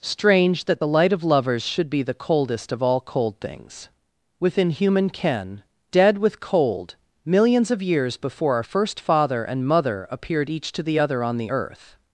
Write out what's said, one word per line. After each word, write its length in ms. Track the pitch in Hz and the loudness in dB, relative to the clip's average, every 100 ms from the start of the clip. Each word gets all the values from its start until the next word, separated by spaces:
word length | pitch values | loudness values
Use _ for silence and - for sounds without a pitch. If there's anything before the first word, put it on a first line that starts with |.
Strange 600 | - - 208 190 180 175 | -8 0 4 4 4 0
that 160 | - 170 | -2 -2
the 80 | 151 | 2
light 240 | 156 185 | 2 2
of 140 | 190 | 2
lovers 360 | 165 143 127 120 | 2 2 2 -2
should 260 | - - 156 | -2 -4 -2
be 140 | 147 | -2
the 100 | 127 | -4
coldest 580 | 123 - 156 127 113 - | -6 0 0 0 -4 -6
of 100 | 117 | -2
all 200 | 127 127 | 0 0
cold 380 | - 139 113 101 | -2 -2 -2 -4
things 480 | - - - - - _ _ _ _ _ | -12 -12 -18 -20 -20 _ _ _ _ _
within 320 | 180 196 180 | -2 2 0
human 380 | 147 196 196 190 | 2 2 2 0
ken 540 | - 170 117 92 101 _ _ _ | -2 -2 -2 -6 -14 _ _ _
dead 260 | 180 196 202 | 4 6 4
with 220 | 208 - | -2 -2
cold, 560 | - 180 131 98 90 - _ _ | -2 2 2 0 -8 -18 _ _
millions 440 | 151 185 233 247 226 | 0 2 4 4 2
of 140 | 226 | -2
years 340 | 185 160 127 - | 0 0 0 -4
before 380 | - - 156 | -8 -2 0
our 80 | 120 | 0
first 400 | 113 196 208 - | -2 -2 -4 -4
father 420 | - 156 147 120 | 2 2 2 -2
and 240 | 110 131 131 | -4 -4 0
mother 400 | 165 135 98 92 | 2 2 -4 -6
appeared 380 | 127 - 160 143 | -12 -4 -4 -4
each 220 | 160 - | -6 -8
to 100 | - | -6
the 160 | 160 151 | -2 0
other 240 | 147 131 | 0 0
on 160 | 117 120 | -2 -4
the 120 | 113 | -4
earth! 480 | 131 90 - - _ _ | -4 -6 -12 -20 _ _